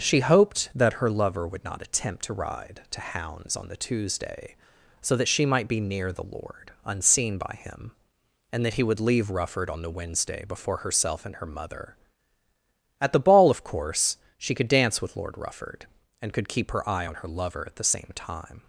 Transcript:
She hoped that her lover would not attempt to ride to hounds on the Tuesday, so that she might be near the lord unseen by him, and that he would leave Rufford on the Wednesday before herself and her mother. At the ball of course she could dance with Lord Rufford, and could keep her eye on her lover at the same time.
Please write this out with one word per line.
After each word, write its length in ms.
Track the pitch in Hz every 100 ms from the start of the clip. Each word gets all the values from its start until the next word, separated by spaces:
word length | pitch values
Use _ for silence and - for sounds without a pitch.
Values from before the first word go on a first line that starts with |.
She 200 | - 143
hoped 480 | 123 180 208 - -
that 200 | 127 117
her 180 | - 120
lover 360 | 104 101 90 85
would 160 | 95
not 200 | 85 85
attempt 420 | - - 110 90
to 100 | -
ride 500 | 98 76 58 50 - -
to 100 | -
hounds 560 | - 87 80 82 - 101
on 100 | 92
the 80 | 95
Tuesday, 800 | - 117 101 - - - - - _ _ _ _
so 120 | - 123
that 100 | 123
she 160 | -
might 240 | 143 131 107
be 140 | 110
near 280 | 101 98 92
the 140 | 87
lord 480 | - - - - - - -
unseen 520 | 98 - - 117 95
by 200 | - -
him, 300 | - - 110 _ _ _ _ _ _
and 140 | 120
that 120 | 117 117
he 80 |
would 180 | 117 107
leave 280 | 110 120 101
Rufford 400 | 92 87 - 87
on 120 | 78
the 80 | 85
Wednesday 560 | 85 85 80 - - -
before 300 | - - 90
herself 480 | 98 - 82 78 -
and 100 | -
her 100 | 82
mother. 520 | 76 78 - - _ _ _ _ _ _ _ _ _ _ _
At 100 | 139
the 80 | 147
ball 300 | 175 196 175
of 120 | -
course 540 | - 87 76 - - - _ _
she 160 | -
could 160 | 131 120
dance 320 | 135 120 -
with 160 | - 101
Lord 160 | 90 -
Rufford, 500 | - - - - - _ _ _
and 100 | 107
could 160 | - 104
keep 240 | - 107
her 160 | 110 -
eye 180 | 92
on 120 | 85
her 140 | 80 87
lover 340 | 85 90 -
at 120 | 80 -
the 140 | -
same 220 | - -
time. 480 | - - 82 - 110